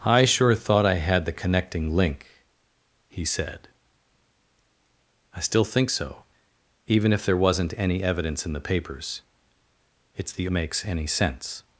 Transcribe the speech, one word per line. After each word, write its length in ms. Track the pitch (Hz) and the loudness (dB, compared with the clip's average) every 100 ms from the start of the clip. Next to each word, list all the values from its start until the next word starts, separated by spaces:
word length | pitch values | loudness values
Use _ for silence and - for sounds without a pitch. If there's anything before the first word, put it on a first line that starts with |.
"I 220 | 113 120 | 4 4
sure 300 | 127 - 123 | 4 4 2
thought 300 | 110 - 104 | 2 2 4
I 100 | 101 | 4
had 300 | 90 80 92 | 2 2 0
the 60 | 82 | 0
connecting 640 | - 90 92 - 85 78 | -4 0 0 0 -6 0
link," 300 | 85 87 71 - _ _ _ _ _ _ _ _ | 2 2 0 -14 _ _ _ _ _ _ _ _
he 160 | - | -8
said. 460 | 80 - 76 - - _ _ _ _ _ _ _ _ _ _ _ _ _ _ _ _ | -6 -4 -6 -10 -18 _ _ _ _ _ _ _ _ _ _ _ _ _ _ _ _
"I 80 | - | -8
still 240 | - 113 | 0 0
think 260 | 107 135 127 | 2 0 0
so, 340 | - 69 - _ _ _ _ _ _ - | -2 -8 -12 _ _ _ _ _ _ 0
even 240 | 110 107 | 2 4
if 140 | 104 - | 2 2
there 100 | 90 | 4
wasn't 380 | 92 90 85 - | 4 2 -2 -2
any 260 | 95 90 | -2 0
evidence 440 | 92 87 80 76 85 | -2 -2 -4 -6 -6
in 80 | |
the 60 | 73 | -8
papers. 600 | - 92 76 67 - - _ _ _ _ _ _ _ _ _ - | -2 -4 -4 -12 -12 -14 _ _ _ _ _ _ _ _ _ -10
It's 160 | - | -8
the 160 | - 92 | -6 -2
makes 340 | 90 82 - | -2 -2 -6
any 220 | 107 85 76 | -4 -4 -4
sense." 580 | - 90 65 - - _ | 0 0 -2 -14 -16 _